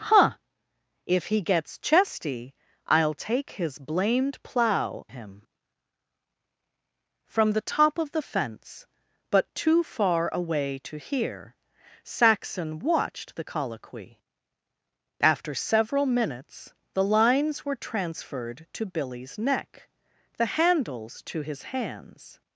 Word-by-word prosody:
"Huh! 430 -1 +7 0.7
If 180 0 +1
he 215 0 +1
gets 170 -4 0
chesty 145 - +1 0.3
I'll 155 -1 +4
take 245 - -3
his 165 -8 -4
blamed 215 - 0
plow 235 -5 0
him." 105 -5 -14 1.8
From 220 -1 +2
the 215 0 0
top 305 +6 +3
of 320 -3 -2
the 315 - 0
fence, - - -5 0.4
but - - +3
too 330 +1 +3
far 180 - +1
away 150 -6 -1
to 150 +3 -10
hear, 250 - -4 0.5
Saxon 185 -8 +2
watched 325 - -1
the - - -5
colloquy. - - -8 1.0
After - - +4
several 225 +6 +2
minutes, 230 - -3 0.2
the 190 - +2
lines 245 +9 +3
were 280 -1 -4
transferred 160 - -5
to 225 - -3
Billy's 135 - -6
neck, 265 +5 -2 0.5
the 235 +6 0
handles 230 - +1
to 160 - -6
his 145 -2 -7
hands. 260 -1 -7
210 Hz, 110 wpm, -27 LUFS, -, 1.8 s, Huh